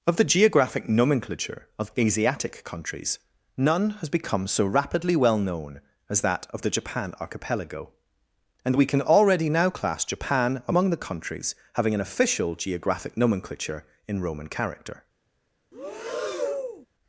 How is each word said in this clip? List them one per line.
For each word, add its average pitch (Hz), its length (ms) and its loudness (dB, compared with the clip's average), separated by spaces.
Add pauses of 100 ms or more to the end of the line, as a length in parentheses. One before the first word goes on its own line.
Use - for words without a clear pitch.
Of 170 100 2
the 226 60 4
geographic 156 640 4
nomenclature 117 760 2 (100)
of 110 180 -4
Asiatic 110 680 0
countries - 560 -8 (360)
none 170 360 2 (100)
has 147 80 -6
become 104 380 0
so 101 180 2
rapidly 139 500 2
well 120 220 4
known 82 460 -4 (260)
as 104 140 0
that 92 320 0
of - 80 -8
the 110 80 0
Japan 101 500 -4
Archipelago, 80 720 -6 (760)
and 127 120 0
we 135 100 6
can 139 160 0
already 170 480 4
now 165 200 2
class - 360 -4
Japan 127 640 -2
among 180 220 2
the 165 120 -4
countries - 500 -8 (200)
having 110 200 2
an 101 80 0
official 92 540 0
geographic 90 600 -4
nomenclature 92 680 -2 (220)
in 101 140 -2
Roman 78 260 -4
character. - 560 -8 (2000)